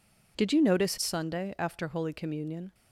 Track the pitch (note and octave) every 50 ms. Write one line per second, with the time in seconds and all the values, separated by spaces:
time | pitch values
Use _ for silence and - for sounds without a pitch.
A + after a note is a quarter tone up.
0 | _ _ _ _ _ _ _ - G#3+ G3 C#4+ D#4+ D#4 G#3+ F3+ F#3 G3 F#3+ - -
1 | - - - E3 D#3+ D#3+ E3 F3 F#3+ G3 - - E3+ E3 - - F3 D3+ C#3 E3
2 | D#3+ D#3+ D3+ - F3 D#3+ D3+ D3+ D3+ D#3 D#3+ E3+ F3+ F#3+ _ _ _ _